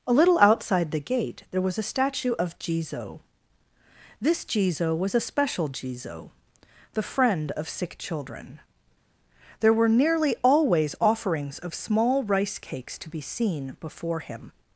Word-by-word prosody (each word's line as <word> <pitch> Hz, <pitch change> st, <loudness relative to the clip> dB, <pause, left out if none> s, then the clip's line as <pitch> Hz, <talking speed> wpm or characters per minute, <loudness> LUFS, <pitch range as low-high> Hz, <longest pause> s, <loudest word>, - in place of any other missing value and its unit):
A 245 Hz, -, +3 dB
little 340 Hz, +7 st, +6 dB
outside 205 Hz, -5 st, +5 dB
the 155 Hz, -, -2 dB
gate 245 Hz, -, -3 dB
there 185 Hz, -, 0 dB
was 185 Hz, -1 st, -2 dB
a 220 Hz, -, -1 dB
statue 260 Hz, +2 st, 0 dB
of 175 Hz, -1 st, -2 dB
Jizo. 165 Hz, -1 st, -5 dB, 1.0 s
This 335 Hz, +2 st, +1 dB
Jizo 170 Hz, -6 st, 0 dB
was 190 Hz, +3 st, -2 dB
a 240 Hz, -, +3 dB
special 260 Hz, -, -1 dB
Jizo 125 Hz, -11 st, -8 dB, 0.6 s
the 215 Hz, -, -1 dB
friend 200 Hz, -, +1 dB
of 155 Hz, +1 st, -6 dB
sick 180 Hz, -, -6 dB
children. 150 Hz, -5 st, -8 dB, 1.0 s
There 220 Hz, 0 st, +6 dB
were 225 Hz, 0 st, +4 dB
nearly 295 Hz, +2 st, +3 dB
always 250 Hz, -, +4 dB
offerings 190 Hz, -11 st, 0 dB
of 175 Hz, -1 st, -9 dB
small 235 Hz, +5 st, +1 dB
rice 200 Hz, -1 st, 0 dB
cakes 130 Hz, -1 st, -9 dB
to 160 Hz, -, -10 dB
be 155 Hz, -, -7 dB
seen 145 Hz, -, -3 dB
before 165 Hz, +1 st, -5 dB
him. 115 Hz, -6 st, -12 dB
190 Hz, 145 wpm, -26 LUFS, 160-240 Hz, 1.0 s, little